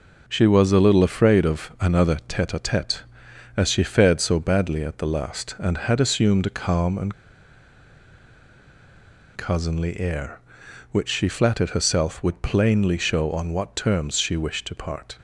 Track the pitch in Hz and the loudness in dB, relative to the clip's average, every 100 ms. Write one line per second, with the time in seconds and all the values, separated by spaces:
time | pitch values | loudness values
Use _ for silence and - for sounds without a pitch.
0 | _ - _ - 113 101 95 98 101 98 | _ -20 _ 2 6 6 6 6 6 6
1 | 90 - 110 104 82 78 - - 90 87 | 2 4 4 4 2 -2 -10 -4 0 2
2 | 85 78 - - 85 82 - 104 - - | 2 0 -4 -4 -4 -4 -2 -4 -2 -6
3 | - - - - - - 92 - 92 - | -6 -20 -20 -20 -8 -2 0 0 2 4
4 | 95 82 - 85 80 95 87 78 73 - | 4 4 0 0 2 0 0 -4 -6 -6
5 | 78 78 64 - - - 95 85 - 120 | -4 -4 -6 -10 -14 -6 -4 -2 -2 0
6 | 131 - 107 98 98 - - 87 87 98 | 0 2 2 2 0 -6 -2 0 0 -2
7 | 95 - _ - - - - - - - | -6 -10 _ -20 -20 -20 -20 -20 -20 -20
8 | - - - - - - _ - - - | -20 -20 -20 -20 -20 -20 _ -20 -20 -20
9 | - _ - - - 85 82 82 85 87 | -20 _ -20 -14 -4 -2 -2 -2 -4 -4
10 | 90 76 71 - _ - - - - 104 | -4 -4 -8 -14 _ -20 -20 -20 -4 -4
11 | - - 95 - 117 - 90 85 - 92 | -2 -2 -4 2 0 2 -2 0 0 0
12 | 80 - 90 - - 101 110 107 98 87 | -2 -2 -4 -4 -2 2 2 2 2 0
13 | - 85 78 82 85 85 101 - 110 95 | -2 -2 -2 -4 -4 -6 -6 -4 -2 -2
14 | 73 - - 82 78 - - - - 73 | -2 -4 -4 -2 -4 -6 -10 -10 -10 -10
15 | - - | -12 -20